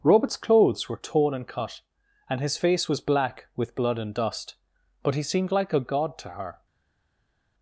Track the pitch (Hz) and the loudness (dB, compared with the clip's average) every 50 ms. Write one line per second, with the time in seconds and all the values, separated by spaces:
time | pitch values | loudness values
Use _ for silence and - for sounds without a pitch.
0 | - 147 190 220 247 - - - - - 226 226 202 139 110 - - - 117 - | 6 6 6 6 4 0 -6 -10 2 4 6 6 6 6 2 -2 -6 -8 -8 -10
1 | - - - 156 147 147 139 127 123 - - 123 113 104 - - _ _ _ _ | -10 -2 0 2 2 2 0 -4 -10 -8 -8 -8 -8 -8 -10 -18 _ _ _ _
2 | _ _ _ _ _ - 135 123 139 147 - - - 175 180 170 - - 151 127 | _ _ _ _ _ -6 -4 -2 -2 -4 -2 0 2 2 2 2 0 -2 -2 -2
3 | - - 143 139 135 123 - - - _ _ - 120 - _ - 120 120 117 113 | 0 0 0 2 0 -2 -6 -12 -20 _ _ -4 -4 -4 _ -2 0 0 0 -2
4 | 110 107 101 - 113 107 - - - - - _ _ _ _ _ _ _ _ _ | -4 -6 -4 -2 -2 -2 -4 -6 -14 -16 -20 _ _ _ _ _ _ _ _ _
5 | _ 147 131 147 143 - - 185 185 170 190 196 190 - - 143 127 - 139 143 | _ -2 -2 -2 -4 -2 -2 -2 0 0 0 -2 0 0 0 -2 0 0 -2 -2
6 | 156 156 - - - 98 87 98 98 87 - _ _ _ _ _ _ _ _ _ | -2 -4 -6 -12 -16 -14 -12 -10 -10 -10 -12 _ _ _ _ _ _ _ _ _
7 | _ _ _ _ _ _ _ _ _ _ _ _ | _ _ _ _ _ _ _ _ _ _ _ _